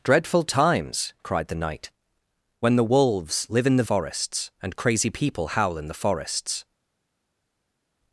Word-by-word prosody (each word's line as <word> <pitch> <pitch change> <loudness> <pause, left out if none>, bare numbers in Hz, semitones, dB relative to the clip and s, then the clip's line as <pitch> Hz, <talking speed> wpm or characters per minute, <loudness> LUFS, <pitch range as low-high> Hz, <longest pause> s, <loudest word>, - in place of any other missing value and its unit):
"Dreadful 170 +1 +4
times," 140 - +1
cried - - -3
the 80 - -7
knight, 80 -2 -7 0.7
"when 120 +1 +4
the 120 -2 +3
wolves 115 - +2
live 125 +5 +2
in 130 - +5
the 125 - +4
forests - - -2
and - - -8
crazy 115 -1 +2
people 145 +3 -3
howl 105 -6 0
in 75 - -10
the 80 - -10
forests. - - -2
120 Hz, 140 wpm, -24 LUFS, 85-135 Hz, 0.7 s, in